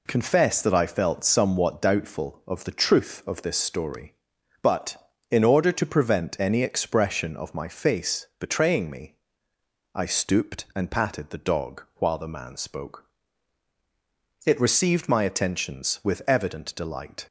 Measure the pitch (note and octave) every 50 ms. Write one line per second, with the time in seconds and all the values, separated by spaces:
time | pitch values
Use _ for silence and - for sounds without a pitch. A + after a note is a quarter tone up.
0 | _ - - B2 A#2 - - F3+ D#3 A2+ - - - A2 F#2 F2 E2+ - - -
1 | G2 E2+ - - - - - A#2+ G#2 F#2+ F#2 F#2 F2 E2 - - - F#2+ G2 G#2
2 | G2 - - - D#2 C#2 - _ _ - F#2 - - - - - - - G#3 C#3+
3 | - - - - _ - F#2 - - E2+ E2 - - - - F#2+ E2 D2+ C2 A1+
4 | - - _ _ _ _ _ _ _ _ _ _ - B2 F#2+ - - - - -
5 | _ _ _ _ _ _ A#2+ A2+ A2 A2+ C3+ D3+ D#3 F3+ E3+ - E3 D3 - D#3+
6 | B2+ A2+ G#2+ F2+ E2 D#2+ - - G2 F#2+ A2 A#2+ B2+ G#2+ - - - - - A2+
7 | G#2 G2 - - - D#2+ D#2 - - - - D#2 D#2 F2+ - - - D#3+ A#2+ F2+
8 | - - - - - _ _ _ C#3+ - - - D#3 E3+ F3+ A#2 F2+ D#2 C#2 B1+
9 | D#2 - _ _ _ _ _ _ _ _ _ _ _ _ _ _ _ _ _ -
10 | F2+ F2 - - - - F#2+ G#2+ A2 - - - - _ _ G2 F2+ E2+ - A#2
11 | A2 G#2 - - D2 - - D#2 _ - E2 D2+ C2 B1 C#2 - - _ _ _
12 | F#2+ E2+ E2 D#2 D#2+ D#2+ D#2+ D2 B1 B1 C2 - - - - C#2+ C#2+ C#2 - -
13 | _ _ _ _ _ _ _ _ _ _ _ _ _ _ _ _ _ _ _ _
14 | _ _ _ _ _ _ _ _ - D#3+ D3 - B2 A#2+ - - F#3 F3+ F3 E3
15 | - - B2+ A2 G#2 F#2 - - G2 F#2 F2+ - - - C#2 C2+ C2+ - - -
16 | _ G#2 F2+ - - - C3 A2+ G2 F2 - D#2 D2 - - - E2+ E2 D2+ C2
17 | D2 D2+ - - - -